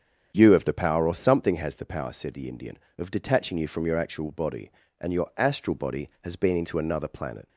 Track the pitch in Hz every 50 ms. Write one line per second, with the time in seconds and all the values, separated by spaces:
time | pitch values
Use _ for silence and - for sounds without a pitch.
0 | _ _ _ _ _ _ - 92 110 107 95 82 - - - - 90 80 78 82
1 | 82 82 87 - - 127 135 131 - 101 87 80 80 73 67 - - - - 80
2 | 67 62 60 - - 73 - 69 67 62 64 58 64 55 - _ _ _ _ -
3 | 87 95 101 101 - - 135 - - - 92 82 78 76 - 85 82 82 82 82
4 | 82 - - - 78 78 71 - 80 71 64 57 50 - _ _ _ _ _ _
5 | - 87 87 87 85 - _ - 120 139 143 - - 101 80 - - 67 64 69
6 | 73 - _ _ - 87 85 - 98 92 90 87 85 - - 80 78 80 85 78
7 | 76 76 - - - 64 57 50 - _ _